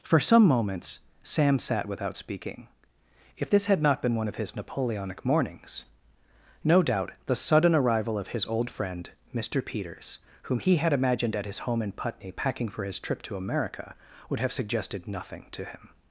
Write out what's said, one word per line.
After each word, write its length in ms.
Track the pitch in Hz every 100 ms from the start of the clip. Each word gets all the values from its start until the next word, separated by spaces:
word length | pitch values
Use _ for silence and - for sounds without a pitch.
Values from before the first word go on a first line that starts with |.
For 180 | - 160
some 260 | - 226
moments 540 | 202 123 104 92 - - _ _
Sam 360 | - - 143 139
sat 280 | - 110 101
without 300 | 98 98 -
speaking. 500 | - 98 101 - 117 _ _ _ _ _ _ -
If 120 | 143
this 180 | 202 202
had 140 | 185
not 200 | 151 131
been 140 | 120
one 120 | 113 110
of 80 |
his 200 | 101 104
Napoleonic 680 | 110 - - 127 107 95 92
mornings, 600 | 123 156 104 85 - - - _ _ _ _ _ _ _
no 200 | 151 180
doubt 300 | 147 104 92 - -
the 80 |
sudden 380 | 123 - 156 170
arrival 460 | 160 127 113 110 104
of 100 | 95
his 160 | 117
old 240 | - 113 120
friend, 400 | - 95 90 87 _ _
Mister 300 | 120 - 139
Peters, 580 | - 113 85 82 - - _ -
whom 160 | - 123
he 180 | 185 170
had 160 | 160
imagined 420 | 135 131 127 117
at 100 | 107
his 140 | 101 -
home 220 | - 117
in 100 | 104
Putney 400 | - 120 - 95
packing 380 | - 135 - 113
for 140 | -
his 160 | 98 92
trip 220 | - 135
to 140 | - 98
America, 580 | 95 147 110 - - - - - -
would 100 | 127
have 140 | 127
suggested 540 | - 107 113 - 98 95
nothing 380 | 98 - 87 -
to 140 | -
him. 240 | 92 - - _ _